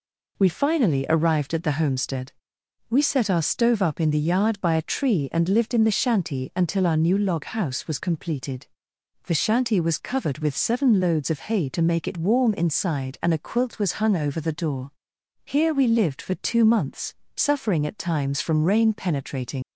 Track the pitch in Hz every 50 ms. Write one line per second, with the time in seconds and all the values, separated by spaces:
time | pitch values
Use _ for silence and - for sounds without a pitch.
0 | _ _ _ _ _ _ _ _ 196 185 - - 285 294 330 320 254 175 143 135
1 | 135 - - 156 156 165 160 151 143 - - 160 - 156 139 147 160 143 131 127
2 | - - 135 127 127 - _ _ _ _ _ _ _ _ _ _ _ _ 226 277
3 | 294 - - 269 214 - 185 165 160 - - - 233 240 240 196 190 160 - -
4 | 165 151 151 151 147 165 180 190 208 220 214 - - 170 160 160 - - - -
5 | 285 262 220 156 139 - - 170 170 175 196 226 220 _ - 226 220 220 202 -
6 | - 254 233 202 170 - 139 131 131 - _ 185 180 165 - 196 185 175 160 156
7 | 160 170 190 202 208 190 170 156 - - - 226 180 135 127 - - - 151 -
8 | - 180 165 - - 170 156 135 - 139 131 127 - _ _ _ _ _ _ _
9 | _ _ _ _ _ - 165 - - - 220 254 254 - 226 180 160 165 160 -
10 | - - - 269 - 156 131 - 156 151 - - - - 233 247 285 262 220 190
11 | 185 175 165 156 143 - 156 - - - 226 202 151 131 - 165 165 165 165 170
12 | - - - 170 160 190 226 254 262 233 208 - 170 165 - - - 180 151 139
13 | 135 131 135 - - 131 127 - - - - 240 254 233 - - 208 180 - -
14 | 208 220 202 160 147 147 139 160 151 165 156 - 175 156 139 131 127 139 _ _
15 | _ _ _ _ _ _ _ _ _ - - 285 320 320 302 269 269 233 226 233
16 | 202 151 135 - - - 180 - - - - 233 233 214 233 214 147 - - -
17 | - - - - - - _ - - - 294 277 - 220 180 151 147 151 - -
18 | - 175 165 147 139 139 139 - - - 156 156 156 170 208 226 226 220 214 -
19 | - 185 151 139 135 - - 131 127 - - 131 123 _ _